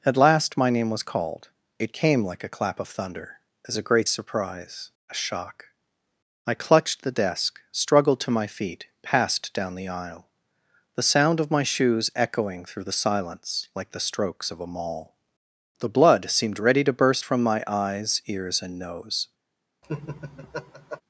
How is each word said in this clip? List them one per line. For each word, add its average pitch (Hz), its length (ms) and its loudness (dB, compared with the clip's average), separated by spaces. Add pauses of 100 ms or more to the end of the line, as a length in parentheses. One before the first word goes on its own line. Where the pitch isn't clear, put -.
At 131 140 2
last, 151 400 6
my 127 140 2
name 117 180 0
was 110 140 -4
called: - 460 -6 (280)
it 113 160 -4
came 139 320 2
like 90 180 -8
a - 60 -10
clap 101 300 -4
of 95 80 -6
thunder 90 520 -10 (280)
as 117 100 -6
a 104 100 -6
great 117 220 4
surprise, 92 880 -6 (180)
a - 40 -12
shock. - 520 -8 (800)
I 120 80 0
clutched - 480 4
the 135 100 -2
desk, 98 500 -2 (100)
struggled 143 500 4
to 120 160 0
my 107 80 0
feet, 101 400 -8 (160)
passed - 540 0
down 95 180 -4
the 92 140 -8
aisle, 90 420 -10 (680)
the - 140 0
sound 156 300 4
of 151 120 0
my 147 120 2
shoes 120 520 2
echoing 101 500 -2
through 95 200 -12
the 95 140 -4
silence 95 760 -4
like 95 180 -8
the - 160 -6
strokes - 440 -4
of 82 100 -12
a 87 60 -6
maul. 85 480 -8 (640)
The 120 100 -4
blood 123 400 6
seemed 107 300 -2
ready 127 240 4
to 139 100 2
burst 131 320 2
from 123 200 0
my 110 260 2
eyes, 101 580 -2
ears 92 360 -4
and 90 160 -10
nose. 87 500 -8 (1800)